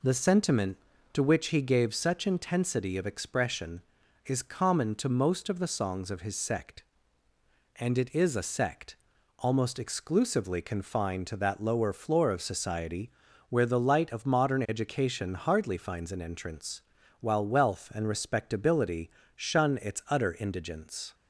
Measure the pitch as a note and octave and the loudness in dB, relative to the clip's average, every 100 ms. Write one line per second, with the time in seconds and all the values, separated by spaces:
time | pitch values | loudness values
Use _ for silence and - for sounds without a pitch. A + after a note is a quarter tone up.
0 | C3 B2+ - G3 G3+ B2+ G2 F#2+ _ _ | 2 2 6 6 6 2 2 -4 _ _
1 | _ - C#3 D#3 - D#3 C3 B2+ A#2+ - | _ 0 4 4 4 0 4 4 4 0
2 | E3+ F3+ G3+ F3+ - F3+ F3+ A#2+ F#2+ F#2 | -2 0 0 -2 0 0 0 -2 -2 -4
3 | G2 - - B2+ A#2+ - E2 E2+ _ _ | -4 -8 -4 0 0 -2 -8 -10 _ _
4 | _ _ - B2+ - - F#3 F3 A2 G#2+ | _ _ -6 -6 -6 0 2 4 2 -2
5 | C3+ B2 C#3+ F#3 - F3+ F3 - G2 F#2 | 0 2 2 0 -4 -4 -4 -2 -2 -4
6 | F#2 F#2+ G#2 - - F#2+ - - _ _ | -6 -6 -6 -6 -4 -4 -6 -20 _ _
7 | _ _ _ _ _ _ _ - A#2+ B2 | _ _ _ _ _ _ _ -4 0 2
8 | B2+ D3+ F3+ A#2 - - G#2+ - - - | 0 2 2 2 -4 0 -2 -2 -20 -20
9 | _ _ _ _ B2 C3 B2+ - A2+ - | _ _ _ _ 2 2 2 -2 -8 -8
10 | - F3 B3 - F#2 F2+ - G#2 - A2+ | 0 2 2 0 0 -4 -2 -6 -2 -2
11 | G2 F#2 F2+ F#2+ G2 G2 G#2+ A#2 G#2+ - | 0 -2 -6 -2 -2 0 -2 2 0 -2
12 | - D#3+ D3 F2+ - F#2+ G2 E2+ E2 E2+ | 0 2 2 0 -4 -4 -4 -4 -4 -6
13 | A#2 _ _ - _ B2 B2 B2 B2 D3 | -8 _ _ -20 _ 0 2 2 4 2
14 | E3 A2+ C#3 B2+ C3+ C3+ A#2 A2 G#2+ - | 2 -4 0 2 2 2 0 -4 -4 0
15 | C3 - F#2 F#2 - G3+ D3 F2+ - F2 | -2 -2 -6 -4 0 0 0 -4 -4 -6
16 | E2+ F#2 E2+ E2+ F2 D#2 - - _ _ | -6 -6 -8 -8 -10 -10 -12 -12 _ _
17 | _ _ A2+ G#2+ G#2 C3+ B2+ F2+ - A2 | _ _ 0 0 2 4 4 2 -8 -4
18 | G#2+ G#2 - G#2+ - G#2+ C#3+ E3 G2 E2+ | -2 -2 0 -2 -2 0 2 2 0 -2
19 | E2 _ _ - - E3 D3+ C3 G#2 - | -8 _ _ -10 0 2 4 2 -4 -8
20 | - C#3+ G2+ E2 G2+ F#2 D#2+ D#2 D#2 - | -2 0 0 -2 -4 -4 -6 -10 -10 -12
21 | - _ | -12 _